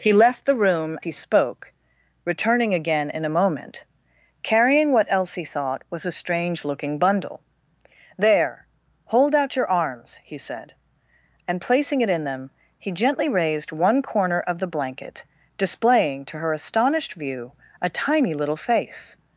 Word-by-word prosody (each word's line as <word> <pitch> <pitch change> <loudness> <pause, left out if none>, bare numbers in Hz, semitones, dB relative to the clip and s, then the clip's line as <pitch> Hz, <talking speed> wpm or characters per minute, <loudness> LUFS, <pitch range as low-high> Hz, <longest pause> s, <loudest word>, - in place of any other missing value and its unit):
He 215 - +4
left 235 +6 +5
the 280 - +4
room 165 - 0
he 170 - -7
spoke, 145 - 0 0.5
returning 220 +5 +1
again 155 -3 0
in 160 - -6
a 155 +1 -3
moment, 175 -5 -1 0.6
carrying 270 +7 +4
what 225 -5 +4
Elsie 185 -3 +1
thought 135 -3 -4
was 170 -1 -1
a 180 - -2
strange 170 -1 -2
looking 145 +1 -4
bundle. 195 +1 +1 0.8
"There! - - +2 0.4
hold 270 +6 +3
out 285 -2 +2
your 255 - 0
arms," 160 -10 -2
he - - -13
said; - - -5 0.7
and 175 0 -3
placing 275 +4 +2
it 230 - +1
in 165 -4 0
them, 135 -1 -7 0.3
he 200 - -7
gently 265 - +1
raised 160 - -1
one 185 - +2
corner 190 -9 0
of 175 -1 -4
the 190 - -3
blanket, 140 -6 -7 0.3
displaying 195 - +2
to 155 +2 -10
her 160 0 -2
astonished 230 - 0
view 135 -6 -8 0.3
a 180 - 0
tiny 275 - +1
little 150 +1 -3
face. 235 +8 -1
175 Hz, 150 wpm, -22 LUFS, 155-230 Hz, 0.8 s, left